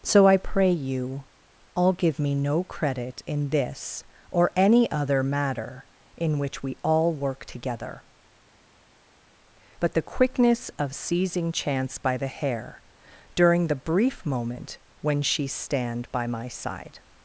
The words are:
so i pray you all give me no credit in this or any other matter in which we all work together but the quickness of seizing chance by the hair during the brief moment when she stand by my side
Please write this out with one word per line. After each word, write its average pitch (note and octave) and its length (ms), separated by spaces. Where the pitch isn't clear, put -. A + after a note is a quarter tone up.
so G3 240
i F#3+ 100
pray F#3+ 340
you C3+ 540
all F3+ 180
give E3+ 260
me C#3+ 160
no C#3+ 280
credit B2+ 640
in D3 240
this C3+ 540
or F3 240
any G#3+ 360
other C#3 320
matter C3 600
in D#3 220
which C#3+ 240
we C3 200
all D#3+ 300
work C#3 320
together B2 580
but - 160
the - 60
quickness - 680
of C#3 140
seizing F3 580
chance C3 480
by C3 180
the C3+ 100
hair B2+ 540
during F3 320
the D3+ 80
brief F#3 500
moment A#2+ 540
when D3 220
she C#3+ 240
stand B2 640
by A#2+ 160
my A#2+ 200
side - 520